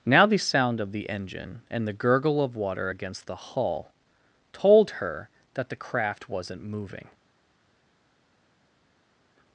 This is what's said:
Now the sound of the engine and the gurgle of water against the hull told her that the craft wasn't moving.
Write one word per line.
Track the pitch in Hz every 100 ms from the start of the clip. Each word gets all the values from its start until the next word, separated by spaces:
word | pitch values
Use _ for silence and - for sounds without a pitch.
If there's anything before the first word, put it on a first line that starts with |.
Now | 120 147
the | 208 202
sound | - 143 123 113
of | 101
the | 104 -
engine | 104 92 - 78 110 _
and | 117 107
the |
gurgle | 101 123 131 151 147
of | 139
water | 113 98 95 95
against | 95 95 98 -
the | 90
hull | - - 104 80 - _ _ _ _ _ _
told | - 190 214 208
her | - 90 78 - _ _ -
that | 123
the | -
craft | - 123 107 107 -
wasn't | 98 90 95
moving. | 104 107 98 - - _ _ _ _ _ _ _ _ _ _ _ _ _ _ _ _ _ _ _ _ _ _ _ _